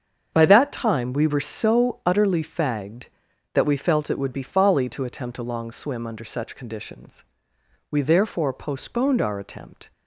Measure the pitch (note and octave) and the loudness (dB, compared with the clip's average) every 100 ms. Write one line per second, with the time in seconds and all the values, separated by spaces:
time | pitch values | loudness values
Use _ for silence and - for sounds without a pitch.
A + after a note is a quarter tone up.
0 | _ _ _ E3+ D#3+ G#3 C#4+ - A#3 D3 | _ _ _ 4 8 8 6 0 0 0
1 | B2 C3+ D3+ C#3+ - - G#3+ A#3 B3 - | 0 0 0 0 -4 -2 2 2 2 0
2 | - F#3+ G3+ F3 D#3 - D3 A2 G2+ A#2 | 0 2 2 2 -2 -2 -2 -2 -8 -12
3 | - _ _ _ _ C#3+ D3 C#3+ - D3+ | -18 _ _ _ _ 2 2 2 2 0
4 | D3 - C3+ C#3 C3 F#3+ G3+ D#3 B2+ - | 0 -2 -2 -4 -2 2 4 4 0 -4
5 | B2+ - B2+ B2+ A#2+ A#2 A#2 - D3 A#2+ | -6 -6 -8 -6 -6 -6 -6 -8 -6 -6
6 | A#2 A2+ A#2 B2 A2 - A#2+ A2 - A2+ | -6 -8 -8 -8 -8 -10 -10 -10 -10 -16
7 | A#2+ - _ _ _ _ _ _ _ D3 | -18 -20 _ _ _ _ _ _ _ -2
8 | C3 E3+ G#3 - C#3+ - - C#3 - A#3 | 2 2 2 -2 -4 -4 -8 -8 -6 -2
9 | C4+ B3 A2+ G2+ G2 - - - - _ | 0 0 0 -4 -8 -14 -16 -20 -20 _